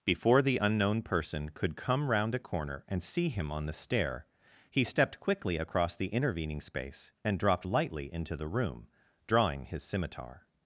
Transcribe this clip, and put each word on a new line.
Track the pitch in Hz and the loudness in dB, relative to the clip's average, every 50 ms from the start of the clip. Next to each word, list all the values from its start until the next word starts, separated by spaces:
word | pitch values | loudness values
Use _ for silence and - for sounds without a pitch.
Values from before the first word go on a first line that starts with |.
| _ | _
Before | - 92 - - 113 120 139 | 0 0 4 6 6 6 8
the | 131 135 127 | 6 4 2
unknown | - 101 104 110 107 101 101 107 113 113 | 4 4 4 4 4 4 4 2 0 0
person | - 98 85 78 - - 76 76 76 | 0 0 0 0 0 -4 -4 -4 -6
could | - - - 87 78 | -4 -2 -2 -2 -2
come | - - - 127 139 147 139 | -2 0 0 0 2 2 2
round | 113 104 107 110 117 | 2 2 2 2 -2
a | |
corner | 127 - - - 85 76 71 69 69 _ | -4 -4 -4 -4 -4 -2 -4 -6 -8 _
and | - 98 90 - | -2 -2 -2 -2
see | - - 175 175 | -2 -2 -2 -2
him | 165 117 98 78 73 | 0 -2 -2 -2 -2
on | 76 76 76 | -2 -2 -4
the | 76 76 | -4 -4
stair, | - - - 123 113 82 69 64 65 - _ _ _ _ - - - _ _ | -6 -4 -2 0 0 0 0 -2 -8 -12 _ _ _ _ -20 -20 -20 _ _
he | - 127 123 | 0 0 0
stepped | - - - 139 - - - | 2 2 2 0 0 -2 -6
quickly | - - 196 196 - 95 85 | -2 -2 -2 0 0 -2 0
across | 78 80 - - 95 87 85 - | 0 -2 0 2 2 2 2 0
the | - 98 | -4 -4
intervening | 87 90 120 143 135 92 82 80 78 76 76 | -2 0 0 0 0 -2 -2 -4 -4 -4 -6
space | - - - 69 64 69 - - - - _ _ _ | -8 -8 -8 -8 -8 -6 -10 -12 -12 -12 _ _ _
and | 107 101 | -2 0
dropped | 87 98 101 92 - - | 2 4 4 4 2 0
lightly | 92 101 135 165 - 85 76 71 71 | -2 0 0 -2 -2 -6 -8 -8 -6
into | 80 82 82 - 85 | -6 -6 -4 -4 -4
the | 71 76 78 | -4 -4 -4
room, | 90 123 123 82 62 58 58 _ _ _ _ _ _ _ _ | -2 -2 -2 -2 -4 -8 -14 _ _ _ _ _ _ _ _
drawing | - 110 117 113 85 71 69 65 | 2 4 4 4 2 0 -4 -6
his | - 90 85 | -8 -8 -6
scimitar. | - - - 98 85 73 - - 62 62 64 - _ _ _ _ _ | -6 -4 -2 -2 -2 -4 -6 -10 -12 -12 -16 -20 _ _ _ _ _